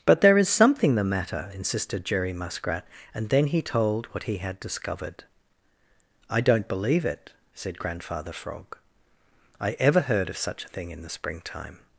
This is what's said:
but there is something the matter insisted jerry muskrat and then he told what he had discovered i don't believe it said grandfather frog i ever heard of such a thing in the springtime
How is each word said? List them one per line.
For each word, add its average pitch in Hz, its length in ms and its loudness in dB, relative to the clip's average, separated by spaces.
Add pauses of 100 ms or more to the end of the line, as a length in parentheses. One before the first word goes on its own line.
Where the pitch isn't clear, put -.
but 165 160 6
there 196 160 8
is 196 120 4
something 220 460 6
the 104 80 2
matter 95 500 -2
insisted 92 520 -4
jerry 92 280 0
muskrat 87 540 -6 (260)
and 110 160 -6
then 143 180 4
he 160 140 0
told 113 460 0
what - 160 -8
he 107 140 -2
had 92 220 -6
discovered - 640 -8 (1040)
i 113 120 0
don't 113 260 4
believe 120 380 0
it - 260 -6 (220)
said 90 240 -10
grandfather 85 540 -6
frog - 460 -12 (840)
i 104 140 -2
ever 151 280 4
heard 104 280 0
of - 80 -10
such - 280 -6
a - 40 -20
thing 87 220 -10
in 80 120 -10
the 82 80 -12
springtime 78 720 -10 (180)